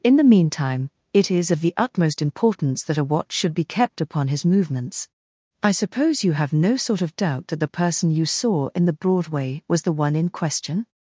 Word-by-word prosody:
In 250 +4 +7
the 305 - +5
meantime 150 - +4 0.2
it 200 0 +4
is 175 -2 +1
of 165 -3 +1
the 170 +1 0
utmost 175 -10 0
importance 150 - 0
that 160 -2 -3
a 150 - +2
watch 150 +3 -2
should 185 -5 0
be 170 0 -2
kept 240 +3 -1
upon 145 -3 -2
his 145 +2 -3
movements. 170 -9 0 0.5
I 210 - +4
suppose 255 - 0
you 185 - +3
have 150 -2 -2
no 180 +12 +3
sort 225 -7 -1
of 170 -2 -3
doubt 165 -6 -2
that 160 -1 -6
the 155 -1 -3
person 175 -1 +1
you 160 +1 +1
saw 155 - 0
in 175 -1 +2
the 175 - +2
Broadway 155 -5 -2
was 170 -2 +1
the 175 - 0
one 150 -1 0
in 170 +2 0
question? 170 +5 -3
170 Hz, 210 wpm, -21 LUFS, 150-195 Hz, 0.5 s, In